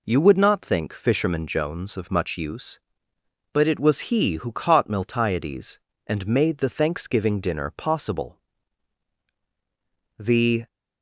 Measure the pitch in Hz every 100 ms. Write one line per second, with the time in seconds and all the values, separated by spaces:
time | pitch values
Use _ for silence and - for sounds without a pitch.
0 | - 123 175 185 202 208 - 92 78 -
1 | - 107 92 82 80 82 73 85 95 -
2 | 85 90 82 - 76 120 - - _ _
3 | _ _ _ _ _ 147 151 151 151 143
4 | - 233 127 78 120 - - 160 - 101
5 | 90 123 110 90 78 65 - - _ _
6 | - 104 95 123 160 151 131 - 156 175
7 | - 117 104 104 90 78 71 - 160 156
8 | - 80 62 _ _ _ _ _ _ _
9 | _ _ _ _ _ _ _ _ _ _
10 | _ - 107 120 117 117 117 _ _ _